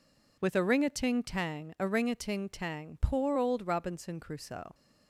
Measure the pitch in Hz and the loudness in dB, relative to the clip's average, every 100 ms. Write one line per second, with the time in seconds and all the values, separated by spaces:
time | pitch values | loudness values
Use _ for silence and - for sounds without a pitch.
0 | _ _ _ _ 190 190 180 262 285 - | _ _ _ _ 2 4 4 4 4 2
1 | 254 240 - 190 170 151 160 - 190 220 | 2 2 0 -2 -2 -4 -8 -4 0 2
2 | 233 233 - 202 196 - 175 151 160 156 | 2 -2 -2 -4 -4 -6 -6 -6 -8 0
3 | - 269 277 285 247 247 180 170 180 170 | 2 2 2 2 2 0 0 -2 -2 -8
4 | - 165 - 151 - - - - _ _ | -8 -10 -8 -10 -8 -10 -10 -18 _ _